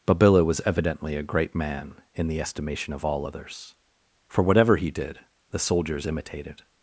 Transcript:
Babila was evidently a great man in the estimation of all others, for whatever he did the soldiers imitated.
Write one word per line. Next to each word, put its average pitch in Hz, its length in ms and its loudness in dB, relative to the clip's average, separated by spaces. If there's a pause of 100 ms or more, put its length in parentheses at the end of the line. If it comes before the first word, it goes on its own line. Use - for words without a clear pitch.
Babila 95 360 8
was 80 220 0
evidently 80 500 -2
a 73 80 -6
great 80 300 -4
man 73 420 -6 (200)
in 82 120 -2
the 78 140 -4
estimation 76 520 -8
of 71 120 -8
all 73 200 -4
others, - 520 -14 (520)
for - 160 0
whatever 107 340 6
he 80 140 -2
did 71 280 -8 (320)
the - 80 -6
soldiers 80 460 -2
imitated. 76 560 -8 (220)